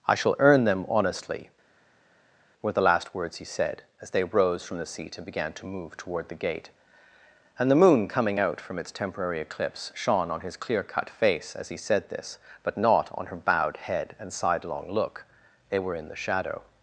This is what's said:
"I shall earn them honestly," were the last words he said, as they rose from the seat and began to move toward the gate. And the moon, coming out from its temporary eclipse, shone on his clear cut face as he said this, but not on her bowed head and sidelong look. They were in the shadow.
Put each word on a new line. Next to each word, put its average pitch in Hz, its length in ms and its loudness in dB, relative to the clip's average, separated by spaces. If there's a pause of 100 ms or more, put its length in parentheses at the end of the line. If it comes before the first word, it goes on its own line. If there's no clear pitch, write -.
"I 104 80 4
shall - 240 2
earn 139 240 8
them 95 260 2
honestly," 92 600 -2 (1120)
were 104 100 0
the 104 80 2
last 87 320 4
words 85 240 -4
he 90 80 -12
said, - 380 -4 (180)
as 107 80 -14
they 98 140 0
rose 90 420 2
from 90 140 -8
the 80 80 -6
seat - 320 -12
and 87 80 -12
began 85 260 -6
to - 140 -12
move 92 280 -10
toward 85 340 -8
the 82 140 -8
gate. 85 280 -4 (880)
And 131 120 2
the 143 100 8
moon, 139 280 8
coming 104 320 0
out 92 220 0
from - 180 -8
its 80 140 -8
temporary 92 480 -4
eclipse, - 560 -6
shone 92 340 0
on 82 120 -4
his 90 140 -8
clear 104 280 -2
cut - 260 -4
face - 460 0
as - 120 -8
he 85 100 -8
said - 320 0
this, - 280 -10 (240)
but - 160 -4
not 101 380 4
on - 100 -8
her - 100 -10
bowed 82 420 0
head - 420 -6
and 95 120 -10
sidelong 82 560 -2
look. 98 380 -2 (440)
They 98 100 0
were 92 160 -4
in 80 120 -8
the - 80 -12
shadow. 95 460 -4 (200)